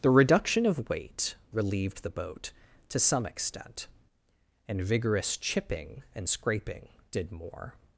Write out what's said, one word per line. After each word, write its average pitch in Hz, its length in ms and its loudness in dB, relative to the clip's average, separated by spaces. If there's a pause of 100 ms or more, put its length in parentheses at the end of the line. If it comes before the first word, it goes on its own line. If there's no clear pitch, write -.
The 135 80 4
reduction 139 560 6
of 170 240 0
weight - 460 -4 (180)
relieved 98 480 0
the 101 80 -8
boat - 440 -10 (360)
to - 80 -4
some 127 300 2
extent, - 600 -10 (800)
and 95 140 -2
vigorous 107 560 0
chipping - 640 -4 (140)
and 92 120 -6
scraping - 640 -4 (220)
did 92 220 -4
more. 85 460 -12 (180)